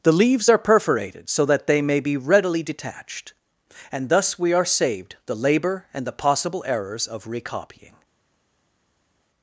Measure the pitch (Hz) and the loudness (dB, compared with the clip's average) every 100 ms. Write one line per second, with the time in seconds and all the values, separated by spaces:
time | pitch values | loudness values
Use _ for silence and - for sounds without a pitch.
0 | 165 160 240 262 226 220 - 220 - 120 | 4 4 4 4 4 4 4 4 4 -2
1 | 98 87 - - 139 139 - 147 143 143 | -2 -12 -6 -2 2 2 2 0 2 -2
2 | 139 143 127 202 180 165 156 151 127 - | -2 -4 2 2 2 -4 -6 -8 -12 -14
3 | - - - _ _ _ _ - - 139 | -16 -16 -18 _ _ _ _ -20 -10 -8
4 | 131 180 185 - 175 175 175 - 151 98 | 2 2 2 -2 0 2 0 0 -2 -2
5 | 92 - - 107 135 151 175 190 _ 139 | -10 -18 -8 -2 0 0 0 -6 _ -10
6 | 123 - 143 139 175 175 - 120 98 113 | -10 -2 0 0 -2 -8 -4 -4 -4 -8
7 | - 113 110 117 - 107 85 - - _ | -8 -8 -8 -10 -8 -10 -10 -20 -20 _
8 | _ _ _ _ _ _ _ _ _ _ | _ _ _ _ _ _ _ _ _ _
9 | _ _ _ _ | _ _ _ _